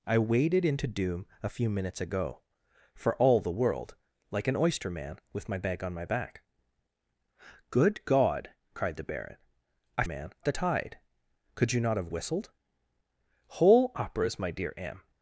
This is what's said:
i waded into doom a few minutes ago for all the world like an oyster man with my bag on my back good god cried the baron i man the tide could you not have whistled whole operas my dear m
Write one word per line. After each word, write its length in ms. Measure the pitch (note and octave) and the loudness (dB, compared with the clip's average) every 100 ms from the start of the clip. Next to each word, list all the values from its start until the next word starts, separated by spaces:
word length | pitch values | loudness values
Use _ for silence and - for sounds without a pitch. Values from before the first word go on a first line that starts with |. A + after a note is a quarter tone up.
| - | 2
i 100 | A2+ | 2
waded 480 | A2 A#2 D#3 F#3 | 4 4 4 2
into 220 | F3 C#3 A2+ | 2 0 -2
doom 400 | G2+ F#2 F2 - _ | -2 -2 -2 -8 _
a 60 | G#2 | -6
few 200 | - A#2 | -2 0
minutes 320 | G2+ F#2+ - | 0 -2 -6
ago 400 | F2 F#2+ D#2 - _ _ _ _ _ | -4 -2 -2 -6 _ _ _ _ _
for 200 | - A#2 - | -2 -2 4
all 220 | C3 A#2 | 6 6
the 120 | F2+ | 2
world 440 | F#2 B2 C2+ A#1+ - _ _ _ | 0 0 0 -8 -16 _ _ _
like 160 | G2+ B2+ | -4 -2
an 80 | |
oyster 340 | C3 E3 - G2 | 2 0 0 -6
man 300 | E2+ C#2+ D#2+ _ | -6 -8 -12 _
with 160 | - - | -10 -6
my 80 | F#2+ | -4
bag 260 | F#2 F2+ | -4 -4
on 100 | F#2 | -6
my 120 | F2 | -6
back 380 | F2 A#2+ G#2 - _ _ _ _ _ _ _ _ _ _ - - _ | -4 -4 -4 -14 _ _ _ _ _ _ _ _ _ _ -20 -20 _
good 340 | B2 F3 G#3 | 2 2 2
god 460 | - C3+ A2+ C#2+ - _ _ | 0 4 4 0 -8 _ _
cried 220 | - F#2+ | -6 -4
the 80 | D#2+ | -4
baron 340 | D2+ C#2 G1+ - _ _ _ _ _ - | -8 -8 -8 -16 _ _ _ _ _ -4
i 60 | |
man 300 | - C#2+ D2+ - | -2 -4 -10 -4
the 80 | - | -4
tide 500 | - F3+ C#3+ - - _ _ _ _ _ | -2 -2 -2 -4 -16 _ _ _ _ _
could 180 | - A#2+ | -4 -2
you 60 | B2 | 0
not 180 | A2+ G#2+ | 0 -2
have 140 | E2+ | -4
whistled 400 | E2 - F3 - _ _ _ _ _ _ _ _ _ _ | -8 -4 -6 -8 _ _ _ _ _ _ _ _ _ _
whole 440 | - F3 A#3 B3+ | 4 8 8 6
operas 440 | - A#2 - F2+ - | -4 -6 -2 -2 -2
my 120 | F2+ | -6
dear 220 | E2 F2 - | -4 -6 -6
m 260 | F2 F#2 _ _ | -12 -12 _ _